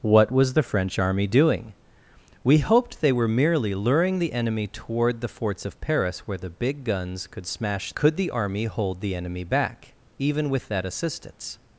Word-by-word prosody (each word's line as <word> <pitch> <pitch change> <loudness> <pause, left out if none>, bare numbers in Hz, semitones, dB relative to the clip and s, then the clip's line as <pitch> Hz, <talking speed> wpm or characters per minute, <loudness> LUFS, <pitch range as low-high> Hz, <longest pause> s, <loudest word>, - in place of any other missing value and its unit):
What 110 0 +6
was 130 0 +4
the 155 - +4
French 95 -6 -2
army 95 +2 +1
doing? 115 -1 +3 0.7
We 140 +5 +7
hoped 235 - +3
they 150 -3 +5
were 120 -2 +2
merely 125 -2 +2
luring 155 - +2
the 170 -3 -1
enemy 115 -3 -1
toward 115 +3 -2
the 120 - -2
forts 105 -4 -5
of 100 - -8
Paris 90 - -1
where 95 -2 -6
the 95 - -8
big 130 - -4
guns 95 -5 -4
could 90 - -12
smash 100 0 -4
could 150 +1 +3
the 190 -2 -1
army 105 -2 -2
hold 100 -4 -3
the 100 -2 -2
enemy 90 0 -6
back, 90 - -2 0.2
even 145 +1 0
with 135 -2 -2
that 95 -3 -2
assistance? 150 - -6
115 Hz, 185 wpm, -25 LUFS, 95-140 Hz, 0.7 s, We